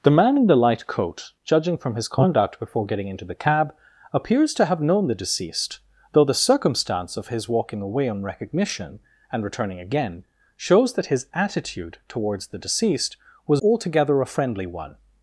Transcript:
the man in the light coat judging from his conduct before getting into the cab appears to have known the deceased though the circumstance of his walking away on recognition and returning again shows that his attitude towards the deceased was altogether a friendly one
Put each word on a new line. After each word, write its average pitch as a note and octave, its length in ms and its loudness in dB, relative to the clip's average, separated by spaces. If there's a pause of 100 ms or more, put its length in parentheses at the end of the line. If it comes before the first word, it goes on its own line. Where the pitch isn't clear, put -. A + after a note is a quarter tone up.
the C#3+ 80 8
man G3+ 240 6
in C#4 140 4
the E3+ 80 8
light A#2+ 320 2
coat - 460 -6 (100)
judging D#3+ 340 2
from A#2+ 180 -4
his A2+ 120 -6
conduct C3 500 2
before A2 280 -4
getting G2+ 240 -4
into F#2+ 160 -10
the F2+ 100 -10
cab D3+ 380 0 (400)
appears C4+ 400 0
to A3 120 2
have E3 140 -2
known F3 280 2
the A#2 80 0
deceased - 640 -8 (340)
though D3+ 100 8
the C3 100 2
circumstance A#2+ 840 0
of G#2+ 100 -10
his A2+ 220 -6
walking A2 320 -2
away A2+ 260 -2
on G2+ 160 -4
recognition G#2 760 -6 (300)
and A#2 140 -4
returning G2 380 -6
again G2+ 420 -4 (320)
shows A#3 380 4
that - 140 -4
his C3 260 -2
attitude D#3+ 640 -6 (100)
towards G#2 400 -4
the - 100 -14
deceased - 600 -2 (280)
was C#3+ 160 4
altogether D#3 600 2
a B2 120 -4
friendly A2 340 -2
one E2 280 -10 (280)